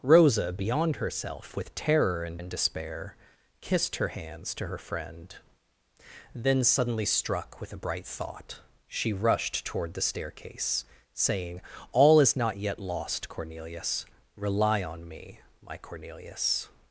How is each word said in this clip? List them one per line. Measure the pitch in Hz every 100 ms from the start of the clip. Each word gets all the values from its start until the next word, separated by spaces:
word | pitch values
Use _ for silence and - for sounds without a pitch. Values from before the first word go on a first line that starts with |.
Rosa, | 131 170 160 104 90
beyond | 90 101 131 165
herself | - 98 - - 73 -
with | - -
terror | - - 156 104 87
and | 85 85
and | 90
despair, | 90 - - 80 80 98 - - _ _ _
kissed | - 180 - -
her | 101
hands | - 80 82 82 -
to | 90
her | 87
friend; | - 85 82 82 85 - _ _ _ _ _ _ - - -
then, | 123 123 135
suddenly | 123 - 120 110 104
struck | - - 90 - -
with | 101
a | 98
bright | 90 87 -
thought, | - 82 - - - - _ _
she | - 117
rushed | 98 113 104 - -
toward | - 98 85
the | 87
staircase, | - - 76 - - - - - - - _
saying, | - - 101 87 87 - - -
"All | 123 147 156
is | 135 127
not | 117 101
yet | 101 -
lost, | 95 85 78 - -
Cornelius. | - 80 80 82 82 - - - - _ -
Rely | 101 101 107 107
on | 85 82 82
me, | 80 - - - _
my | - 82
Cornelius." | - 82 82 80 90 - - - - - _